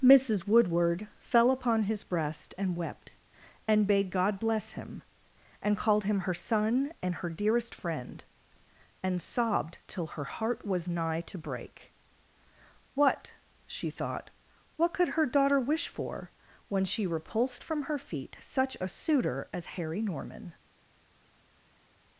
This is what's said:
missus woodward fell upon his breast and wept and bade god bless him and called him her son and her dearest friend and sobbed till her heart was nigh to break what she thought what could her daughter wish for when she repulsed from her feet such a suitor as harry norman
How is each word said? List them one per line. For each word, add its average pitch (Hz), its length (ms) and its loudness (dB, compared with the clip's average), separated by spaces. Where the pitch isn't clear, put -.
missus 247 440 8
woodward 180 640 4
fell 240 320 4
upon 240 320 0
his 208 200 -2
breast 156 540 -4
and 185 180 0
wept - 380 -6
and 214 180 4
bade 202 240 2
god 190 300 0
bless 220 320 -2
him - 320 -10
and 208 160 2
called 208 280 2
him 202 160 2
her 180 120 -2
son 226 560 0
and 180 120 -2
her 175 140 -4
dearest 208 460 -2
friend 156 480 -6
and 180 180 0
sobbed 214 560 -2
till 170 200 -4
her - 160 -6
heart 226 420 -4
was 180 220 0
nigh 170 340 -2
to - 160 -10
break - 560 -8
what - 380 2
she - 240 -6
thought 131 400 -6
what 240 200 0
could 339 140 2
her 302 180 2
daughter 277 320 4
wish 269 280 0
for 131 440 -6
when 196 160 0
she 202 220 0
repulsed 180 580 -2
from 302 200 -2
her 285 160 -2
feet - 400 -6
such - 420 -2
a 190 60 -2
suitor 175 680 0
as - 240 -8
harry 165 260 -4
norman 165 520 -6